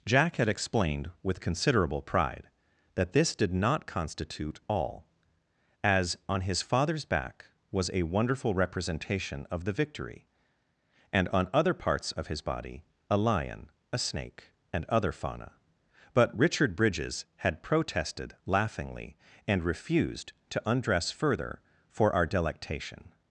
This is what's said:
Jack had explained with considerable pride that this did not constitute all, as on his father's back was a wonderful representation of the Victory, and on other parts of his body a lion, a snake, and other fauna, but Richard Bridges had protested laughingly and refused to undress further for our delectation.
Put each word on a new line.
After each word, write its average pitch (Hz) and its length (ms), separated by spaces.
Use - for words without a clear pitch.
Jack 143 320
had 113 120
explained 80 640
with 92 180
considerable 85 600
pride - 480
that 92 180
this 156 220
did 95 180
not 104 320
constitute - 800
all, 65 380
as 95 340
on 95 140
his 90 200
father's 147 440
back 71 400
was 92 220
a 92 100
wonderful 113 500
representation 87 1000
of 87 120
the 101 100
Victory, 143 540
and 95 160
on 92 240
other 160 200
parts 80 400
of - 140
his 78 140
body 64 420
a 104 80
lion, 80 520
a 131 40
snake, - 480
and 82 160
other 113 220
fauna, 60 420
but 120 240
Richard 131 380
Bridges 80 500
had - 260
protested 87 680
laughingly 71 680
and 98 160
refused 85 680
to - 160
undress 110 460
further 95 500
for - 240
our 87 120
delectation. 82 840